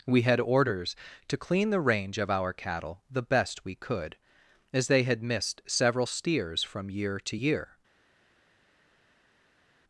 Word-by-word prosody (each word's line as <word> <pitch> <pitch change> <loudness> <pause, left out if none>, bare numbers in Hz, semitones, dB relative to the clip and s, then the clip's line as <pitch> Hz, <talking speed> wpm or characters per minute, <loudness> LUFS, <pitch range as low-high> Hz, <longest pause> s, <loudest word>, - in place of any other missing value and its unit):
We 125 -1 +5
had 120 -1 +5
orders 120 -8 +2 0.3
to - - -1
clean 195 +5 +1
the 195 -3 +2
range 105 - +1
of 105 -2 -1
our 95 -2 0
cattle 85 +2 -7
the 130 -1 -2
best 120 - +1
we 95 -1 -8
could, - - -6 0.6
as 130 -2 +1
they 135 -3 +6
had 120 -3 0
missed 115 -4 -2
several 125 -1 +3
steers 125 - -1
from 100 -2 -5
year 100 0 -3
to - - -5
year. 145 +8 -1
120 Hz, 145 wpm, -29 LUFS, 100-130 Hz, 0.6 s, they